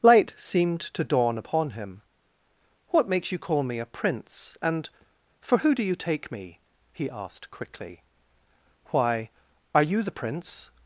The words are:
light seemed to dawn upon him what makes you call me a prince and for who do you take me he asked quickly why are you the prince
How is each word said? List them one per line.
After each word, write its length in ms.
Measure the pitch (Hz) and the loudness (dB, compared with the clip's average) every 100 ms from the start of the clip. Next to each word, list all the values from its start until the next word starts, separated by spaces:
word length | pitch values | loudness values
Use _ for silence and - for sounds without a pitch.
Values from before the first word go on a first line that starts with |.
light 300 | 233 233 - | 10 8 6
seemed 460 | - - 175 175 170 | -4 -2 2 2 -2
to 220 | - - | -6 -6
dawn 340 | 117 135 120 113 | 0 2 2 -2
upon 340 | - 160 151 | -2 -2 -2
him 300 | 110 101 92 _ _ _ _ _ _ _ _ _ | -6 -10 -12 _ _ _ _ _ _ _ _ _
what 180 | 339 240 | 2 4
makes 240 | 185 - | -2 -2
you 60 | 180 | -8
call 240 | - 151 | 0 0
me 160 | 131 117 | 0 -4
a 80 | |
prince 720 | 117 - 202 117 - - - - | -8 -2 -2 -2 -8 -12 -12 -4
and 300 | 165 165 - _ _ _ _ _ | -2 -2 -6 _ _ _ _ _
for 200 | - 247 | 0 2
who 160 | 311 | 4
do 80 | 269 | 2
you 120 | 202 | 0
take 360 | 180 - 156 - | -2 -2 -4 -6
me 280 | 110 90 - _ _ _ | -10 -12 -18 _ _ _
he 160 | - 139 | -6 -6
asked 440 | 120 92 - - | -6 -12 -12 -18
quickly 520 | - - - 90 87 _ _ _ _ _ _ _ _ | -12 -12 -10 -14 -14 _ _ _ _ _ _ _ _
why 440 | - 147 120 117 110 _ _ _ _ | -2 0 2 0 -6 _ _ _ _
are 80 | 147 | 2
you 180 | 156 208 | 4 0
the 100 | 196 | -2
prince 600 | - 117 151 - - - _ | -4 -6 -6 -8 -12 -14 _